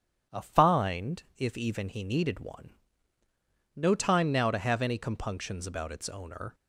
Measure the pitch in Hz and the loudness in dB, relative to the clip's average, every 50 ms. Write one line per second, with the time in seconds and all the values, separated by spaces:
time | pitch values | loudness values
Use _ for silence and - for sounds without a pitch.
0 | _ _ _ _ _ _ - 101 - - _ - 151 175 180 143 101 95 87 87 | _ _ _ _ _ _ -12 -12 -12 2 _ 6 8 8 6 4 2 0 -2 -2
1 | 95 123 175 - - _ _ - 131 120 - - 120 117 110 - 101 98 - 107 | -4 -6 -8 -8 -12 _ _ -4 -4 -4 -4 -2 -4 -4 -2 -4 -6 -6 -6 -8
2 | 98 95 113 123 175 143 104 - - - - - - - - _ _ _ _ _ | -6 -2 -2 0 0 -2 -4 -6 -10 -14 -14 -16 -18 -20 -20 _ _ _ _ _
3 | _ _ _ _ _ _ _ _ _ _ _ _ _ _ _ 143 147 180 208 202 | _ _ _ _ _ _ _ _ _ _ _ _ _ _ _ 2 4 4 4 4
4 | - - 185 175 170 156 135 131 120 113 110 104 98 123 120 117 127 123 120 113 | 4 4 4 4 4 4 4 4 4 2 2 0 0 0 0 2 2 -2 -2 -2
5 | - 117 110 - - 110 95 90 - - 101 90 87 95 78 82 80 78 78 - | -2 -4 -4 -4 -4 -6 -6 -6 -6 -8 -8 -8 -8 -6 -6 -6 -6 -6 -8 -10
6 | - - 92 98 90 82 85 85 - 113 _ _ _ | -10 -12 -10 -10 -12 -12 -10 -10 -10 -12 _ _ _